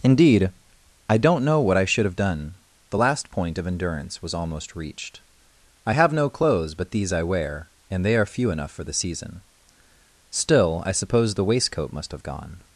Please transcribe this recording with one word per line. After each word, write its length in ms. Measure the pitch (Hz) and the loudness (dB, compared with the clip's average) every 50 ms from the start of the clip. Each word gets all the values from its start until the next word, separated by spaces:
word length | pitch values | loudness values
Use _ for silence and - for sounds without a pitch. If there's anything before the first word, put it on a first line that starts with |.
| - | 6
Indeed 480 | 127 131 127 170 156 117 98 92 90 - _ _ _ _ _ _ _ _ _ _ - | 6 6 8 8 8 8 6 4 2 -2 _ _ _ _ _ _ _ _ _ _ 2
I 80 | 107 | 2
don't 280 | 113 113 156 175 143 131 | 4 4 4 4 4 2
know 140 | 147 156 156 | 2 2 2
what 160 | 131 95 92 | 2 4 4
I 80 | 95 95 | 2 2
should 200 | - - - 107 | 2 0 0 0
have 100 | 98 90 | 0 0
done; 400 | - 101 98 87 76 73 78 90 - _ _ _ _ _ _ | -2 -2 -2 -2 -4 -8 -10 -14 -16 _ _ _ _ _ _
the 80 | - | -2
last 340 | 101 117 131 147 147 - - | 0 2 2 0 -2 -8 -8
point 280 | - 98 90 85 80 | -6 -4 -4 -4 -4
of 100 | 98 85 | -6 -4
endurance 540 | 92 90 85 92 87 80 73 73 87 - - | -4 -4 -2 -2 -4 -4 -4 -8 -10 -14 -12
was 120 | - 82 90 | -10 -8 -6
almost 420 | 85 85 82 80 78 - - - | -6 -6 -6 -8 -10 -12 -12 -12
reached. 460 | 85 80 76 - - - - - - _ _ _ _ _ _ _ _ _ _ _ _ _ | -12 -12 -12 -12 -14 -16 -16 -16 -20 _ _ _ _ _ _ _ _ _ _ _ _ _
I 80 | - | -2
have 200 | 175 147 165 160 | 4 4 4 4
no 160 | 151 156 147 143 | 4 0 0 -2
clothes 460 | - - 160 156 120 87 80 78 78 | 0 0 2 2 2 2 0 -4 -4
but 160 | 85 90 - | -8 -8 -4
these 220 | - 107 101 87 | -2 -4 -2 0
I 100 | 90 82 | 0 -2
wear, 480 | 82 85 95 90 78 73 73 76 82 _ _ _ _ _ | 0 0 -2 -2 -2 -4 -6 -10 -14 _ _ _ _ _
and 140 | 98 92 90 | -4 -2 0
they 120 | 104 117 | 2 2
are 100 | 113 104 | 2 0
few 240 | - - - 123 110 | -2 -2 -2 -2 -2
enough 200 | 82 78 73 - | -2 -2 -6 -8
for 160 | - - 80 | -10 -12 -12
the 80 | - | -8
season. 500 | - - - 90 82 - - - 85 92 - _ _ _ _ _ _ _ _ _ _ _ _ _ _ _ _ _ | -6 -6 -6 -6 -8 -8 -12 -14 -16 -18 -20 _ _ _ _ _ _ _ _ _ _ _ _ _ _ _ _ _
Still, 520 | - - - - 160 131 95 82 80 87 - | -8 -6 0 4 4 4 4 4 0 -2 -4
I 80 | 95 | -4
suppose 420 | 95 - - - - 117 117 110 98 | -4 -4 -4 0 2 2 2 2 0
the 100 | 101 98 | -2 0
waistcoat 480 | 98 117 123 - - - - 76 62 | 0 0 0 0 -2 -4 -6 -8 -6
must 180 | 65 76 - - | -8 -12 -10 -10
have 120 | 76 69 | -14 -14
gone. 400 | - 73 69 73 - - 80 87 - _ _ | -12 -12 -12 -12 -14 -16 -18 -20 -20 _ _